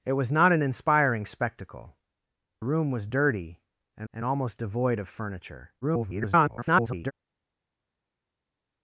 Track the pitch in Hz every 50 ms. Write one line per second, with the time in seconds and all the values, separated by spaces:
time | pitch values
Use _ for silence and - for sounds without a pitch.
0 | _ 127 135 139 135 110 147 156 170 185 175 156 147 135 127 - - 160 151 151
1 | 147 131 120 107 104 - - _ 123 113 _ - 95 - - 62 57 - - _
2 | _ _ _ _ _ _ _ _ _ _ _ _ 107 123 151 165 156 143 131 117
3 | 101 104 120 135 147 147 117 98 85 82 82 _ _ _ _ _ _ _ _ -
4 | 107 - - 110 113 123 139 139 135 117 - - 117 104 101 120 127 127 120 104
5 | 98 - - - 110 104 98 87 - - 78 64 64 - _ _ 123 147 165 120
6 | 117 95 85 101 113 104 127 170 151 151 - - - - 165 156 117 110 113 85
7 | 82 135 - _ _ _ _ _ _ _ _ _ _ _ _ _ _ _ _ _
8 | _ _ _ _ _ _ _ _ _ _ _ _ _ _ _ _